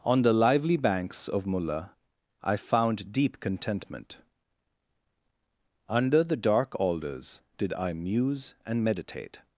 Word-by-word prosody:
On 125 +1 +4
the 120 -1 +6
lively 145 +9 +5
banks 95 - 0
of 100 -1 -2
Mulla 85 -5 -3 0.5
I 100 - +1
found 110 -1 0
deep 135 +4 0
contentment. 95 +1 -5 1.7
Under 130 +8 +4
the 165 -2 -1
dark 110 +4 +2
alders 80 -8 -2 0.2
did - - -2
I 90 -1 -3
muse 120 +11 -1
and 115 0 -1
meditate. 105 -7 -4
110 Hz, 120 wpm, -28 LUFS, 95-125 Hz, 1.7 s, the